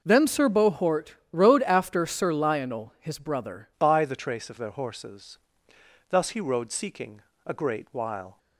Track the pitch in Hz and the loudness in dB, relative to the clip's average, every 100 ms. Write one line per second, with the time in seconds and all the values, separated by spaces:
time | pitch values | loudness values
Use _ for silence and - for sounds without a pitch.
0 | 160 240 311 - 277 202 214 151 175 156 | 6 4 4 2 2 4 2 2 0 0
1 | - - _ 165 202 277 247 185 180 180 | -6 -20 _ 4 6 6 4 2 2 -4
2 | 165 - 185 151 151 151 127 113 113 _ | -4 -2 -2 0 0 -2 -4 -8 -10 _
3 | 160 147 147 139 110 92 104 _ 151 156 | -12 -12 -6 -6 -6 -14 -18 _ 4 4
4 | 147 131 - 117 - 117 110 120 127 - | 2 -4 -6 -8 -10 -10 -10 -8 -10 -10
5 | 113 101 - - _ _ _ _ _ _ | -16 -18 -20 -20 _ _ _ _ _ _
6 | _ 185 - 226 160 123 117 - 202 - | _ -2 0 -6 -2 -2 -2 -8 -10 -10
7 | 113 104 _ _ - - 147 110 - 131 | -14 -16 _ _ -12 -6 -4 -6 -8 -8
8 | 113 101 92 _ _ | -6 -6 -12 _ _